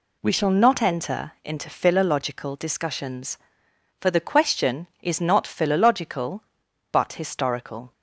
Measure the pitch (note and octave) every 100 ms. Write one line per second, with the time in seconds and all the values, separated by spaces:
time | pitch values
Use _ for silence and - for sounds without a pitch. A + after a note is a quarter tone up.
0 | _ _ G#3+ F#3+ G3+ F#3+ A#3+ C4+ G#3+ E3+
1 | - B2 C#3+ _ - D3+ - - F3+ F3+
2 | F#3+ D3 - - C#3+ C#3 D#3+ - D#3+ -
3 | C3+ B2+ C3 - _ _ _ _ _ _
4 | F#3 E3+ - C#4+ D#4+ - C3 C3+ F3 _
5 | - D#3+ E3+ G3 - - D3+ D3+ A#3 -
6 | E3+ C#3+ B2 G3 _ _ _ _ _ C#3+
7 | - - D#3 - C3 B2 - A2+ B2 _